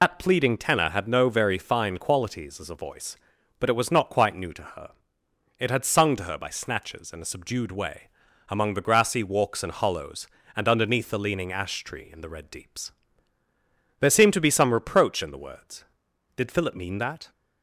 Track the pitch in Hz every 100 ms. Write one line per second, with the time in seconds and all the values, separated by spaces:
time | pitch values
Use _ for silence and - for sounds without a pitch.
0 | 185 - - 185 131 113 - 131 82 98
1 | 104 123 127 110 104 92 - 120 107 90
2 | - 143 113 - 73 - 80 82 76 -
3 | - - _ _ _ _ 123 120 123 156
4 | 131 - 107 92 90 78 82 - 76 _
5 | _ _ _ _ _ _ 123 127 - -
6 | 160 120 90 76 73 - - 113 - 78
7 | 78 82 82 95 87 123 110 95 87 -
8 | _ _ _ _ - 101 104 98 92 113
9 | 113 127 98 98 101 - 87 - 104 85
10 | 73 - - _ _ - 107 117 107 120
11 | - 107 104 95 90 92 95 - - 85
12 | - 80 80 80 76 - - - - _
13 | _ _ _ _ _ _ _ _ _ _
14 | 143 - 214 190 151 - 135 113 - 196
15 | 123 - 76 69 69 - _ - _ _
16 | _ _ _ - 120 - - 92 90 98
17 | 120 165 - _ _ _